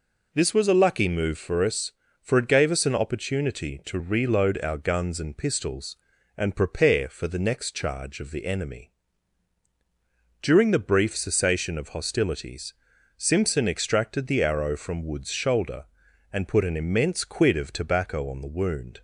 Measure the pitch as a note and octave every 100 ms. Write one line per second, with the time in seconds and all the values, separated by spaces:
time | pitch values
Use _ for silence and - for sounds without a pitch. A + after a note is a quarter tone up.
0 | _ _ _ C#3+ F3 G#3+ G3+ F#3 F#3+ -
1 | F#2+ E2+ D#2+ D#2 - F2 G2 - - _
2 | _ _ - B2+ A#2+ C3+ D#3 E3+ C#3 B2+
3 | A2+ A#2+ - C3+ C#3+ - D#2 C#2 - F#2
4 | E2+ G#2+ B2+ G#2 G2 G2 D#2 D2+ F2 F2
5 | F2 E2+ D#2 - D3 - D2 C2+ - -
6 | _ _ _ - G2+ - F#2 - D#3 D#2
7 | C2 - E2+ F2+ G2+ - - - D#2 C2+
8 | C2+ - D2 C#2+ F2 F#2+ D2+ B1 - _
9 | _ _ _ _ _ _ _ _ _ _
10 | _ _ _ _ - E3 A3+ F3 G2+ G2
11 | G#2+ - - - F#2 F#2 - D#2+ C#2+ E2
12 | - - G2 D2 B1+ C2 - _ _ _
13 | _ _ - E3+ G#3+ - A2 E2 - G#2+
14 | A2+ - C3 C3+ D#2 D2+ D2 D2 - E2+
15 | D#2 D2 C#2 - C3+ B2 E2+ B1+ - _
16 | _ _ _ G2+ F#2 G#2+ F#2 D#2+ E2 G2+
17 | E3 E3+ - - D3+ D#2+ C#2 - E2 F2+
18 | F2+ D#2+ C#2 C2+ C#2 D#2+ F#2+ D2+ A#1+ A#1